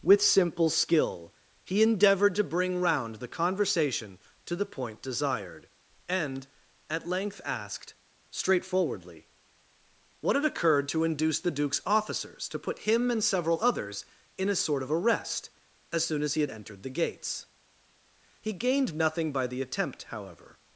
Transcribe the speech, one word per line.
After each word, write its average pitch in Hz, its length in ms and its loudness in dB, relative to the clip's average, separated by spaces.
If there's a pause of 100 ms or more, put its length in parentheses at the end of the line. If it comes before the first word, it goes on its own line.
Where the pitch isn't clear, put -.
With 202 200 8
simple 170 480 4
skill 107 640 0 (300)
he 202 200 2
endeavored 202 520 6
to 208 80 2
bring 180 380 0
round 135 340 0
the 113 120 -8
conversation 165 920 0 (260)
to 175 100 -4
the 180 100 -2
point 113 360 -8
desired, 113 680 -4 (400)
and 139 380 -4 (420)
at 165 180 -4
length 190 380 -4
asked, 113 480 -8 (380)
straightforwardly, 120 960 -2 (920)
what 185 160 2
had 277 100 2
occurred 147 440 4
to 160 140 0
induce 156 360 0
the 175 120 0
duke's 143 340 -2
officers 185 640 -2
to 151 100 -6
put 185 200 -4
him 233 320 2
and 226 120 0
several 165 380 2
others 139 440 0 (320)
in 190 120 0
a 202 60 0
sort 143 280 0
of 127 80 -4
arrest, 175 580 0 (440)
as 165 100 0
soon 151 200 -2
as 147 120 -2
he 156 80 2
had 139 100 0
entered 107 340 -12
the 131 60 -6
gates. 131 580 -4 (960)
He 220 120 -6
gained 247 420 0
nothing 160 380 0
by 127 140 0
the 127 140 -4
attempt, 143 440 -4
however. 98 540 -12 (180)